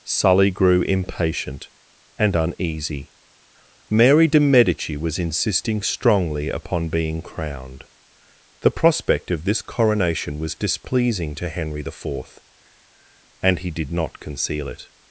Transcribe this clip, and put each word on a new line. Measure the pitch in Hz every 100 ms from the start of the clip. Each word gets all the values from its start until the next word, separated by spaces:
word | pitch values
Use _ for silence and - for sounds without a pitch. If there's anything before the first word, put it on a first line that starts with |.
Sully | - - 101 92 98
grew | 92 92 90
impatient | - 92 92 - 82 78 - 69 - _ _ _ _ -
and | 104
uneasy. | 87 80 - 87 78 78 71 67 _ _ _ _ _ _ _ _
Mary | 110 123 151 165
de' | 151
Medici | 147 131 101 80 - 73
was | 80 78
insisting | 85 78 - 98 - 107
strongly | - - 120 101 85 73 76
upon | - - 87 82
being | 82 80 80
crowned. | - - 78 69 65 67 - _ _ _ _ _ _ _
The | -
prospect | - 165 156 - 76 -
of | 82
this | 87 107
coronation | - - 110 107 87 82 - 73
was | 78
displeasing | - 101 - - 127 123 101 78
to | 73 85
Henry | 82 78 73
the | 71
Fourth., | - 78 69 64 - _ _ _ _ _ _ _ _ _ _
and | 95 90
he | 92
did | 78 73
not | 85 80 -
conceal | - 71 - 76 69
it. | 64 - _ _